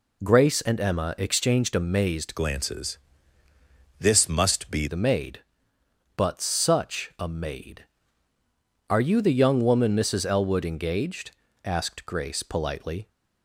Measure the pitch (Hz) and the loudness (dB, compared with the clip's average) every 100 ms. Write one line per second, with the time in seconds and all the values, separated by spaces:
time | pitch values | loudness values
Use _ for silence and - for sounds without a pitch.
0 | _ _ 98 120 147 - - 117 98 85 | _ _ 4 6 6 2 -2 0 0 0
1 | 82 - 95 - 123 123 120 98 87 95 | -2 -4 -2 0 2 2 2 -2 0 0
2 | 95 82 - - 80 69 - - - - | 0 -2 -6 -4 -4 -2 -6 -6 -10 -12
3 | _ _ _ _ _ _ _ _ _ _ | _ _ _ _ _ _ _ _ _ _
4 | 104 110 - 80 92 - - 76 73 85 | 4 4 2 2 2 0 -4 -4 -2 -2
5 | 120 104 67 - _ _ _ _ _ _ | 0 0 -4 -16 _ _ _ _ _ _
6 | _ - 92 - - - - 160 - - | _ -2 -2 -2 -4 -2 2 2 0 -10
7 | - - 90 82 78 - - - - _ | -10 -10 -8 -6 -8 -8 -14 -20 -20 _
8 | _ _ _ _ _ _ _ _ _ 104 | _ _ _ _ _ _ _ _ _ 0
9 | 131 226 202 127 131 135 117 123 117 104 | 2 2 2 4 4 4 4 4 4 2
10 | 107 101 92 98 95 92 85 80 82 90 | 0 -2 0 0 2 0 -2 -4 -4 -2
11 | 160 - - _ _ _ 98 85 - - | -4 -8 -16 _ _ _ -4 -2 -4 -10
12 | - 87 76 - - 85 76 76 80 90 | -8 -6 -6 -8 -6 -4 -4 -6 -8 -8
13 | 107 _ _ _ | -10 _ _ _